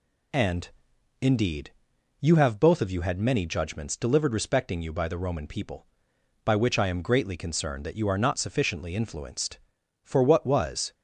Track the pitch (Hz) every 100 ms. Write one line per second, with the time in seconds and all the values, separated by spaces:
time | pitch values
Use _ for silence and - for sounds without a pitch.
0 | _ _ _ 147 101 87 - - _ _
1 | _ _ 135 127 98 73 - _ _ _
2 | _ _ 139 165 135 107 156 - 98 90
3 | 90 92 113 127 82 95 78 - 71 -
4 | 117 147 147 107 - 135 - 87 82 80
5 | 82 87 90 82 78 107 87 69 _ _
6 | _ _ _ _ - 107 123 113 98 90
7 | 85 127 98 87 85 - 78 69 76 104
8 | 104 95 127 - 98 - - 85 87 95
9 | 113 78 67 - - - _ _ _ _
10 | _ 139 127 160 - 143 73 65 - _